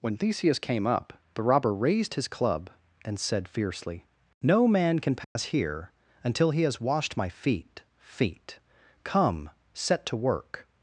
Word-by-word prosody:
When 115 -3 -3
Theseus 190 -9 +2
came 115 -6 -2
up, - - 0 0.2
the 110 - -3
robber 125 -2 +4
raised 165 - +1
his 140 -4 -2
club, 80 +4 -2 0.3
and 105 -3 -5
said 100 -3 -1
fiercely: 90 -4 -6 0.3
"No 220 +8 +6
man 175 -6 +4
can 145 -3 0
pass 125 - -6
here 80 +5 -2 0.3
until 120 +7 +3
he 160 +2 +2
has 135 -7 0
washed 140 +6 0
my 110 -5 -2
feet 90 - -3 0.2
feet! - - -5 0.4
Come, 75 -2 +1 0.2
set - - 0
to - - -3
work!" - - -3
120 Hz, 155 wpm, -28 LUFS, 100-160 Hz, 0.4 s, No